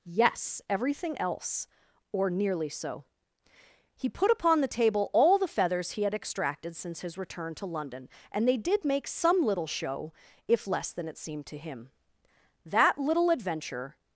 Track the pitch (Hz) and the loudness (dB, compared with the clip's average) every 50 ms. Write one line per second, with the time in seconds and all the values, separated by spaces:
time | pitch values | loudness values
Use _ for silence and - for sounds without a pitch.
0 | _ 175 170 190 233 - - - - - - - _ - 202 190 233 285 285 - | _ -2 2 4 4 4 4 0 -10 -10 -12 -12 _ -4 -2 0 0 -2 -2 -2
1 | - 320 294 - 185 185 - - - - - - - _ _ _ _ _ _ _ | -4 -6 -4 -2 -2 -2 -4 -4 -8 -8 -8 -8 -10 _ _ _ _ _ _ _
2 | _ _ - - 190 190 175 185 208 196 185 160 156 147 - - - 143 113 - | _ _ -2 0 0 2 2 0 0 0 0 -2 -2 -4 -6 -6 -6 -6 -6 -8
3 | 139 _ _ _ _ _ _ _ _ _ _ - - - _ _ _ _ _ _ | -12 _ _ _ _ _ _ _ _ _ _ -20 -20 -20 _ _ _ _ _ _
4 | - 240 - - 370 427 466 - - 330 320 311 277 - - 233 233 226 196 208 | -6 -6 -2 0 2 2 2 4 4 4 4 4 2 0 0 2 2 4 4 2
5 | 202 - - 214 269 339 392 392 392 - - - 190 170 180 180 175 - - 208 | -2 2 4 6 8 8 6 6 4 0 0 0 0 2 0 -2 -4 -4 -4 -2
6 | 208 202 - 214 - - - - 165 139 147 _ - 170 170 - - 175 165 - | 0 0 -2 -2 -6 -6 -4 -2 -2 -2 -2 _ -8 -10 -8 -8 -8 -8 -8 -6
7 | - 175 - 190 185 _ - 185 165 165 160 - 202 180 165 156 151 135 120 131 | -8 -8 -6 -8 -10 _ -8 -8 -6 -6 -6 -8 -8 -6 -6 -6 -6 -6 -10 -12
8 | 127 - - - - - - 214 226 247 262 233 208 339 392 403 - 285 277 277 | -14 -16 -20 -20 -18 -6 -2 2 2 2 2 2 0 0 0 0 2 0 0 0
9 | - - - - - 330 370 381 302 226 196 185 160 151 - - 165 135 135 139 | -2 -6 -8 0 2 4 4 4 4 2 2 0 -2 -4 -6 -4 -4 -4 -4 -4
10 | 151 160 _ _ - - _ _ _ - 160 - - 196 185 147 147 - - - | -6 -10 _ _ -20 -20 _ _ _ 2 2 2 2 -2 -2 -2 -2 -6 -8 -6
11 | 160 160 - - - - 151 151 143 - 151 143 147 165 135 117 117 131 _ _ | -6 -6 -8 -10 -10 -8 -8 -8 -8 -10 -12 -10 -10 -10 -10 -10 -12 -16 _ _
12 | _ _ _ _ _ _ _ _ _ _ _ _ _ 160 151 214 254 247 - - | _ _ _ _ _ _ _ _ _ _ _ _ _ 0 4 4 4 4 4 2
13 | 277 285 330 339 349 349 330 262 185 185 160 160 - - - 123 127 139 - _ | 0 2 4 4 4 4 2 2 0 -4 -4 -2 -4 -6 -6 -6 -6 -8 -12 _
14 | _ _ _ | _ _ _